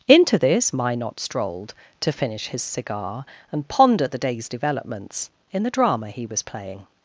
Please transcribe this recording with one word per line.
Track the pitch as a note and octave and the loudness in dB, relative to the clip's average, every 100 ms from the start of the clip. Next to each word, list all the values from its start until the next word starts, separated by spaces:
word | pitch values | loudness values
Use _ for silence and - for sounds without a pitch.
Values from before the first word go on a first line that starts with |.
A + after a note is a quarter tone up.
| - | 10
Into | D#4+ F4 G3 | 8 8 4
this | C3 G3 - | 4 2 0
Minot | C3+ B2 A#2+ A2+ - | 0 0 -2 -4 -8
strolled, | - C3 G2 F2 G#2+ - - _ | -6 -4 -4 -6 -12 -18 -20 _
to | - | -4
finish | - B2 A2 - | -2 -4 -4 -8
his | B2 | -8
cigar | - - - G#2 F#2+ A2+ C#3 - _ | -6 -8 -6 -6 -6 -8 -12 -20 _
and | D3+ C#3+ | -6 -2
ponder | - C4 G#3+ C3 | 4 6 6 0
the | B2 | -2
day's | C3+ A#2 A2+ | -4 -4 -8
developments | A#2+ D3 C3+ - A2 G2 - - _ _ | -4 -4 -4 -6 -12 -10 -12 -12 _ _
in | F#3+ | -4
the | A3+ | -2
drama | C4 A#3+ A#2+ A2 | 2 2 2 -4
he | A2+ A2+ | -10 -6
was | G#2+ | -6
playing. | - A2 G2 F#2+ G2 _ | -8 -12 -10 -14 -16 _